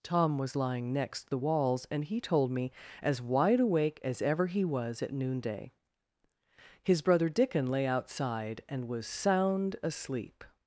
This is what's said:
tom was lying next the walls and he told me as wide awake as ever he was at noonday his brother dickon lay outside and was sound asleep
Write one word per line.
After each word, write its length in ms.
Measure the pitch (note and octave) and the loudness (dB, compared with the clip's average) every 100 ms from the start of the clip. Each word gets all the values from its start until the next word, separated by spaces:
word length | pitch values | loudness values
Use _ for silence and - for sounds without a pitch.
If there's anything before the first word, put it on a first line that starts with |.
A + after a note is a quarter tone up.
tom 340 | - E3+ D#3+ C#3+ | 0 2 4 2
was 180 | C3+ | -2
lying 360 | C#3 C3 B2 A#2+ | -2 -2 -2 -2
next 380 | C#3 C3 - - | -2 -2 -6 -4
the 80 | C3+ | -2
walls 500 | C#3+ D#3+ C3+ B2+ - | 0 2 2 0 -2
and 140 | D3 | -4
he 140 | D3 A3 | -2 -6
told 320 | - D#3+ B2+ | 2 2 2
me 200 | B2+ B2+ - - - | 0 -4 -8 -20 -4
as 200 | - B2+ | -2 -2
wide 380 | A#2+ B2+ F3 B3 | 0 2 4 4
awake 400 | B3 E3 D3+ - | 4 2 0 -2
as 180 | C3 B2 | -6 -2
ever 240 | B2 D#3 F3+ | 0 2 0
he 180 | F#3+ | 0
was 380 | F3+ C3+ A#2 A#2 | 0 0 -4 -4
at 100 | - | -4
noonday 600 | C#3 C3 C3 A#2 G#2 - _ _ _ _ _ _ _ _ _ - - | -2 -2 -2 -4 -6 -10 _ _ _ _ _ _ _ _ _ -20 -6
his 200 | - F3 | 0 2
brother 280 | F#3 F3 E3 | 4 4 4
dickon 420 | D#3 B3+ E3 B2+ | 2 2 2 0
lay 160 | C3+ C3+ | 0 0
outside 760 | B2+ - - C3 A2+ A2 A2 - | 0 -2 -4 -4 -2 -6 -8 -8
and 200 | C3+ A#2+ | -8 -4
was 180 | A#2+ A2+ | -6 -6
sound 680 | - G3+ F#3 F#3+ F#3+ G3 - | -2 2 4 2 2 -2 -2
asleep 640 | D#3+ - - C3 - _ - _ | -6 -6 -6 -6 -6 _ -20 _